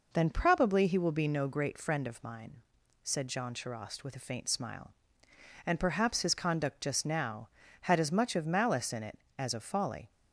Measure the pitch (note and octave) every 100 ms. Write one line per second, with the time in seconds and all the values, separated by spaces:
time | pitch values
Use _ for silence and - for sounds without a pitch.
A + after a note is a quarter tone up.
0 | _ E3 D#3+ - E4+ F4+ A#3 G3 F#3+ F#3
1 | E3+ D#3 D3 D3 C#3 D3 C#3+ - - D3
2 | B2 A2+ A#2 A2+ A2 - _ _ _ _
3 | - D3+ C3 C3 B2 A#2+ B2 A#2 G2+ -
4 | C#3 B2 - B2 - - A2+ G2 - -
5 | _ _ _ - - - - E3+ F3+ D#3+
6 | A#3 - F3 - F3 E3 D3 - C#3+ C3
7 | D3+ D#3+ B2 G#2+ A#2 _ - - - E3+
8 | D3+ F#3 B3 F3+ D#3 F3+ A#3 C#3 - A2+
9 | G#2+ - _ - C3 A2+ - G3+ F3 D#2
10 | - _ _